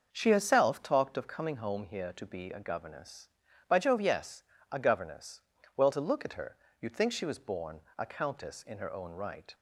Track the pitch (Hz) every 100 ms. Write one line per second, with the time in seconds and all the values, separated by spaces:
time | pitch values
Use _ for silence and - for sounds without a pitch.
0 | _ - 233 208 202 254 131 - - 139
1 | 135 - - - 160 131 110 101 104 104
2 | 90 - 101 92 90 95 98 85 80 73
3 | - - - _ _ _ _ 180 269 240
4 | 196 92 - - _ _ _ - 135 101
5 | 82 73 - - _ _ _ - 135 143
6 | 156 285 - - 73 _ _ _ 117 -
7 | 226 233 170 117 - 92 80 78 _ -
8 | - - 147 131 78 - - 104 104 95
9 | 87 85 101 78 - -